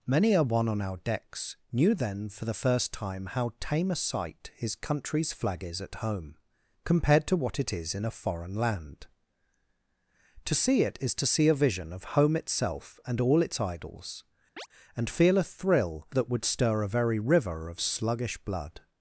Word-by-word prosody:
Many 200 - +4
a 180 - +6
one 115 -5 +2
on 105 -2 -1
our 95 -1 -5
decks 90 - -5
knew 165 - +4
then 105 - -4
for 105 +2 -10
the 115 -1 -3
first 125 -1 +1
time 95 -2 -7
how 120 +3 -3
tame 165 +5 -1
a - - -1
sight - - -3
his 115 -2 -4
country's 150 +2 -2
flag 95 0 -4
is 85 0 -5
at 100 - -11
home 90 -9 -5 0.5
compared 155 -3 +4
to 185 - +3
what 125 - -3
it 140 - -1
is 85 -1 -3
in 100 +1 -5
a 115 - -2
foreign 85 -2 -6
land. 105 -11 -3 1.4
To 155 - +1
see 260 - +5
it - - -1
is 130 -4 0
to 140 - +1
see 155 +5 +5
a 160 - +7
vision 100 - 0
of 95 +8 -10
home 150 +2 +5
itself 160 - -3
and 125 0 -2
all 145 +7 +5
its - - -3
idols, 90 -5 -7 0.7
and 115 -1 -2
feel 175 +3 +5
a 190 - +4
thrill 120 - 0
that 130 -3 +1
would 120 -2 -2
stir 110 -4 +2
a - - -3
very 115 +1 +1
river 105 - +1
of 85 0 -11
sluggish 115 +1 -1
blood! 85 -6 -8
115 Hz, 185 wpm, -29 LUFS, 95-150 Hz, 1.4 s, a